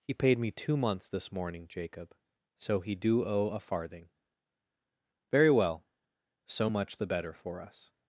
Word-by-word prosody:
"He 135 - -2
paid 130 -2 +4
me 115 -2 -2
two 150 - -2
months 110 -9 -1
this 95 -2 -6
morning, 85 -3 -7
Jacob; 85 -1 -11 0.4
so 105 -2 -1
he 100 +3 -5
do 115 +5 +2
owe 105 0 +1
a 105 - -5
farthing." 85 -1 -7 1.2
"Very 150 +3 +8
well; 80 - +3 0.6
so 110 -1 0
much 100 -2 -2
the - - -3
better 85 -2 -3
for - - -10
us. - - -17
100 Hz, 165 wpm, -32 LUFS, 85-115 Hz, 1.2 s, Very